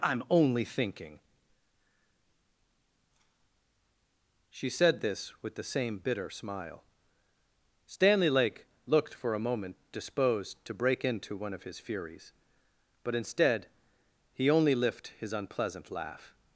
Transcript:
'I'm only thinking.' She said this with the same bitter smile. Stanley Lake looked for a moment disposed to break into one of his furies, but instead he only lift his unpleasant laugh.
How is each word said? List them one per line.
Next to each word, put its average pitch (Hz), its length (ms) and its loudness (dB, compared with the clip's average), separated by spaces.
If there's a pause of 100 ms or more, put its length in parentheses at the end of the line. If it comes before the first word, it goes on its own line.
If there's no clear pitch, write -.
'I'm 131 280 0
only 131 360 4
thinking.' 92 540 -6 (3250)
She - 200 -6
said 165 320 2
this - 400 -6
with 110 140 -8
the 107 80 -8
same 113 360 -4
bitter 98 300 -4
smile. 90 540 -10 (1040)
Stanley 196 420 4
Lake 127 360 2 (200)
looked 143 280 2
for 117 200 -4
a 107 60 -2
moment 107 380 -4 (140)
disposed 110 760 -2
to 113 80 -8
break 123 320 0
into 110 320 -4
one 101 160 -6
of 90 100 -10
his - 160 -10
furies, 87 540 -8 (680)
but 120 120 -2
instead 117 520 0 (680)
he 131 160 2
only 151 260 6
lift 120 440 -2
his 107 140 -6
unpleasant 98 560 -6
laugh. 82 440 -8 (220)